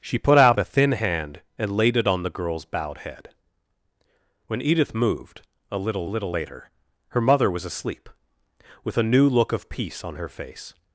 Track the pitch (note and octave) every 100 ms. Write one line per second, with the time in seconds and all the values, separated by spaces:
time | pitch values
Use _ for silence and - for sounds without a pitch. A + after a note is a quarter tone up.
0 | - A#2 - C#3+ B2+ A2+ F#2 - C#3 A#2
1 | G#2+ E2+ D2 D2 _ - G#2+ G2+ A#2 A#2+
2 | G2+ F#2 F2+ - F2 D#2+ - E2+ D2+ D2
3 | D#2 - - _ _ _ _ _ _ _
4 | _ _ _ _ _ A2+ C#3+ D#3+ C#3+ A2
5 | A#2 D2 C2 - _ _ _ G2 G2+ G2
6 | F2 G#2+ G2 F2 D#2 C2 - _ _ _
7 | _ A#2+ A#2 C#3 A2+ F2 F2 - A#2+ D#2
8 | - _ _ _ _ _ - - A2+ A#2+
9 | A2+ B2+ C#3 A#2+ A2+ A2 - - F#2 -
10 | F2+ D#2 E2+ - C2 - - _ _